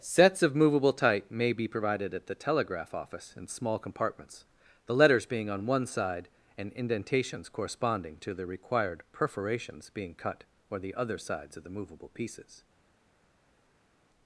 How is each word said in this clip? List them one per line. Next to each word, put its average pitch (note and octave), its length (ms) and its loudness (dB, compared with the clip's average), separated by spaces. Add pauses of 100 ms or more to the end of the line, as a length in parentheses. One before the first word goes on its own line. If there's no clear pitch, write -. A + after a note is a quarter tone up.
Sets F#3 380 6
of D3 140 4
movable D3 380 6
type G#2+ 360 4
may A#2 240 0
be A2 140 -2
provided G#2 480 -2
at F2+ 100 -8
the - 80 -8
telegraph F#2 580 -2
office - 460 -10
in - 100 -12
small A2 300 -2
compartments, - 680 -6 (420)
the A#2+ 80 0
letters C3+ 320 8
being A2 200 -2
on G2+ 200 -4
one C3 180 2
side F#2 420 -4 (300)
and G2+ 160 -8
indentations A#2 760 -2
corresponding F#2+ 680 -2
to G2+ 160 -8
the F2+ 140 -6
required F#2 640 -2
perforations G#2 800 -4
being F2+ 240 -8
cut - 280 -6 (280)
or G2+ 80 -4
the F#2+ 160 -8
other A2 240 -2
sides D2+ 360 -8
of D#2+ 80 -14
the F2 60 -16
movable F2+ 400 -10
pieces. - 540 -10 (1600)